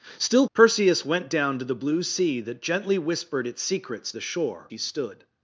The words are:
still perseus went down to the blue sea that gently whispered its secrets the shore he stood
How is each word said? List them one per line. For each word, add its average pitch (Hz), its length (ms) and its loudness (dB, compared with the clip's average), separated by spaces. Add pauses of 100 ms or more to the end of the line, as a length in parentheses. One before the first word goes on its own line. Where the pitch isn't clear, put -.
(180)
still 254 360 4
perseus 214 520 6
went 165 240 -2
down 139 300 0
to 127 60 -6
the 127 100 -4
blue 147 280 0
sea 160 380 0
that 117 200 -10
gently 190 380 0
whispered 147 480 -4
its - 160 -8
secrets - 480 -6
the 113 100 -10
shore 113 500 -6
he 113 100 -14
stood 107 480 -8 (180)